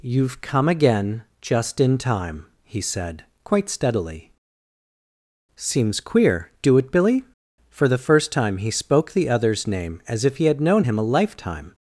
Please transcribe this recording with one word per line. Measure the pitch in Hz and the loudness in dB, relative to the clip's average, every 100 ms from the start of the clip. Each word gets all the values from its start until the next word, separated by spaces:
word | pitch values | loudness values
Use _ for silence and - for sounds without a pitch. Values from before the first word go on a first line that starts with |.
"You've | 127 127 131 - | 0 0 0 -4
come | - 139 147 | -4 0 2
again | 170 143 107 101 110 - _ | 4 4 4 -2 -6 -12 _
just | - 120 113 - | -2 -2 -2 0
in | 131 131 | 2 2
time," | 127 107 87 78 - _ | 0 -4 -4 -10 -16 _
he | _ 110 | _ -8
said, | - 98 87 80 _ _ | -6 -6 -8 -10 _ _
quite | - 202 196 | -2 -2 -2
steadily. | - 131 113 82 80 _ _ _ _ _ _ _ _ _ _ _ _ _ | -2 -2 -2 -6 -12 _ _ _ _ _ _ _ _ _ _ _ _ _
"Seems | - - 147 110 101 | -10 -4 0 0 -2
queer, | - 226 196 87 - _ | 0 2 4 0 -6 _
do | 143 131 | 2 2
it, | 131 | 2
Billy?" | 180 196 262 - _ _ _ _ | 0 2 0 -4 _ _ _ _
For | - 139 | 0 0
the | 127 | 0
first | - 151 - | 4 2 2
time | 151 107 95 | -2 -2 -2
he | 107 | -4
spoke | - - 143 160 | -6 2 2 2
the | 196 139 | -2 0
other's | 120 110 104 - | 0 0 0 -4
name | 95 85 82 - | -4 -6 -10 -8
as | 117 | -2
if | 135 131 | -2 2
he | |
had | 160 143 | 0 2
known | 156 214 | 2 2
him | 127 107 | 2 0
a | |
lifetime. | 110 143 208 - 92 78 76 _ _ | 0 0 0 -4 -10 -10 -14 _ _